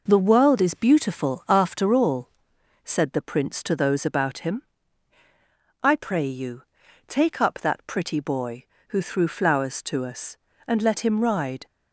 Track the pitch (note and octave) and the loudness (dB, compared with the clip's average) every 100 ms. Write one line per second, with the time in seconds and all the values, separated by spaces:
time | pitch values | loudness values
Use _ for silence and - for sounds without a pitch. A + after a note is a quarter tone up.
0 | - G3+ F#3+ A3+ C#4+ C4 F#3 - A3+ D4 | 4 4 6 6 6 4 0 2 4 4
1 | - - C#3 B2+ - G3 F3+ - G3 B3+ | 4 -4 -4 -4 2 2 2 0 2 2
2 | G3+ C3 B2+ _ _ _ _ _ - - | 2 -2 -8 _ _ _ _ _ -6 -2
3 | D3 D3+ - D#3 C#3 - - D3+ C#3 C#3 | 0 -2 -2 -2 -2 -6 -4 0 0 0
4 | - C#3+ C3+ - E3 A3 _ _ _ _ | -2 -2 -4 -4 -6 -6 _ _ _ _
5 | _ _ _ _ _ _ _ _ C4+ D4+ | _ _ _ _ _ _ _ _ 0 0
6 | - F#3 C#3 B2+ B2+ A#2+ _ _ _ _ | -2 -2 -2 -4 -8 -10 _ _ _ _
7 | _ C4+ D#4+ - A#3+ - D#3 - - G#3 | _ 0 0 2 -2 0 -4 -4 -6 -6
8 | G3 D3+ C#3+ C3+ B2 A#2+ _ _ _ G3 | -4 -4 -2 -4 -4 -8 _ _ _ -4
9 | - - E3+ - F3+ C#3 C3 - - C#3 | -4 0 -2 2 2 2 0 -6 -6 -6
10 | B2+ B2 - - _ _ - A3+ A3 G#3+ | -6 -10 -16 -18 _ _ -4 0 0 0
11 | A#3 G#3+ A#3 G3 C#3 C3 - _ _ | -2 0 0 -2 -4 -8 -14 _ _